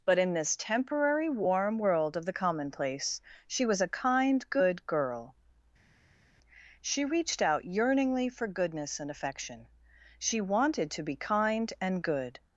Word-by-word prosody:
But 185 -1 +5
in 185 -1 +3
this 155 -2 +1
temporary 290 +7 +1
warm 200 -3 +1
world 170 -7 +2
of 165 - -5
the 190 - -3
commonplace, 145 -6 -2 0.2
she 255 -3 0
was 205 -3 +2
a 180 -2 0
kind, 260 0 +3
good 185 -9 +2
girl. 125 -7 -2 1.5
She 285 - 0
reached 325 +3 0
out 150 -2 +3
yearningly 255 +4 +2
for 245 -2 -5
goodness 160 -7 -3
and 150 0 -7
affection. 125 -5 -8 0.5
She 225 - +1
wanted 210 - +1
to 160 - -5
be 150 -3 -5
kind 215 +4 +1
and 185 -1 -1
good. 135 -7 -3
185 Hz, 145 wpm, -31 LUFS, 155-250 Hz, 1.5 s, But